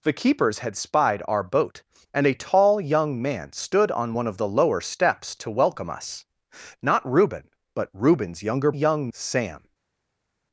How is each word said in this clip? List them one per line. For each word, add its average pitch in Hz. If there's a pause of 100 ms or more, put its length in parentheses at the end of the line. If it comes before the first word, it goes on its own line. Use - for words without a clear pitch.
The 151
keepers 180
had 113
spied 117
our 104
boat, 131 (300)
and 143
a 139
tall 202
young 151
man 110
stood -
on 117
one 120
of 98
the 107
lower 107
steps -
to -
welcome 110
us: - (560)
not 156
Reuben, 131 (260)
but 110
Reuben's 101
younger 131
young 151
Sam. 101 (840)